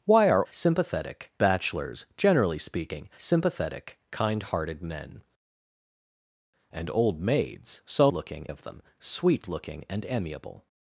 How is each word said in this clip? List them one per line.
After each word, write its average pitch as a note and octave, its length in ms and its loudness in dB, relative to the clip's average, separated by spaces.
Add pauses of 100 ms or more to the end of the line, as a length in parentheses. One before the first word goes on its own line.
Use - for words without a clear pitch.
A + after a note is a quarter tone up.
Why G#3+ 240 8
are G2 220 6
sympathetic - 880 -2
bachelors, F2 680 0 (100)
generally A#2 420 4
speaking, D#2 600 -8
sympathetic, - 800 -2 (120)
kind G#2+ 320 -2
hearted D#2+ 400 -6
men; D#2+ 400 -10 (1500)
and E2 200 -8
old G#2+ 300 0
maids, E2+ 640 -2
so C#3+ 280 4
looking D2+ 360 -8
of - 160 -12
them, - 200 -14 (160)
sweet - 500 -2
looking E2 400 -8
and G#2 180 -6
amiable?" D#2+ 600 -8 (180)